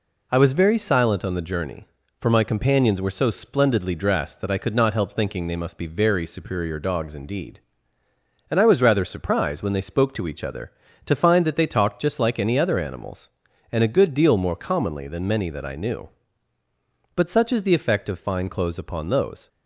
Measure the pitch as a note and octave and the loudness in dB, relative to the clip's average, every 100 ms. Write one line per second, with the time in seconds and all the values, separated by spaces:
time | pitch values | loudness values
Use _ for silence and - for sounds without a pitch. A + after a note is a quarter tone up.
0 | _ _ _ C3 C3+ C#3+ G3 A3+ - C3 | _ _ _ 4 4 4 2 2 0 2
1 | A#2+ G2+ G2 F2+ E2+ F2 D2+ G#1+ - _ | 4 2 -2 -4 -2 -4 -4 -10 -20 _
2 | _ _ A#2+ A2+ A2 A2+ C3+ C#3 B2 F#2+ | _ _ 2 2 2 0 2 4 4 2
3 | F#2+ - B2+ - - C#3 C#3 A2+ F2+ E2+ | -2 0 -2 -2 -4 2 2 2 -2 -2
4 | G2 F#2 C#2+ - F#2 G2 A#2+ A2 A2+ G#2+ | 0 0 -2 -8 -4 -4 -2 0 2 2
5 | G2 - G#2 F#2 E2+ E2+ E2+ - E2+ E2+ | -2 -2 -2 -2 -4 -4 -6 -8 -8 0
6 | A2 G2 E2 - - F#2 E2 D#2 F2+ F2 | 0 0 -4 -10 -8 -6 -4 -4 -4 -4
7 | D#2 D2 C#2+ G2+ C2 A1 _ _ _ _ | -4 -10 -8 -8 -8 -14 _ _ _ _
8 | _ _ _ _ _ E3 A3+ D3 B2 G2+ | _ _ _ _ _ 2 4 6 6 4
9 | F2+ D#2+ - A3+ E2+ D2+ G2+ G2 - - | 0 -4 -2 -2 -2 -2 -2 -2 -2 0
10 | C3+ - F2 - C#2+ A#1+ A#1 _ _ _ | 0 -2 -6 -6 -8 -8 -14 _ _ _
11 | - D3 E3+ F3 D#3+ D#3 D#3+ A#2 G#2 - | -4 2 4 4 2 0 0 2 0 0
12 | D3 - A#2 A#2+ G#2+ B2 F3+ A2+ D2+ B1+ | -4 0 -2 0 0 0 0 -2 -4 -8
13 | G1+ - - _ _ _ _ A#2 A2+ B2+ | -12 -16 -20 _ _ _ _ 0 2 4
14 | F#3+ C3+ D#3+ G#2 F#2 E2+ - F#3 G2+ D2 | 4 4 4 4 2 -4 -4 -2 -2 -4
15 | C#2 E2+ F#2 A2 F2 C#2+ C#2 C#2+ G#2+ E2+ | -8 -4 -2 0 -2 -6 -8 -6 -6 -6
16 | - _ _ _ _ _ _ _ _ _ | -10 _ _ _ _ _ _ _ _ _
17 | _ - E3+ A3+ A3+ A#3+ F#3+ E3 - G#2 | _ -2 2 2 2 0 2 2 2 0
18 | - F2+ - F#2 F#2+ - F2 E2+ E2 E2 | 0 -6 -2 -2 -2 -2 -2 -2 -8 -6
19 | D#2+ C3 D2 - - _ | -2 -2 -2 -8 -20 _